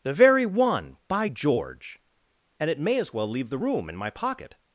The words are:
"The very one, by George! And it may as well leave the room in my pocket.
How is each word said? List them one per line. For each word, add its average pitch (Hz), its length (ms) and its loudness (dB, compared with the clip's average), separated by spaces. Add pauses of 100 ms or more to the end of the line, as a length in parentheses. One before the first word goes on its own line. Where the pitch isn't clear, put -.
"The 135 120 -4
very 254 320 6
one, 180 500 0 (100)
by 214 220 -2
George! - 720 -2 (640)
And 156 100 0
it 147 80 -2
may 220 200 0
as - 140 -4
well 107 140 -2
leave 120 220 -4
the 131 100 -6
room 175 320 -2
in 82 80 -10
my 104 140 -6
pocket. - 460 -8 (200)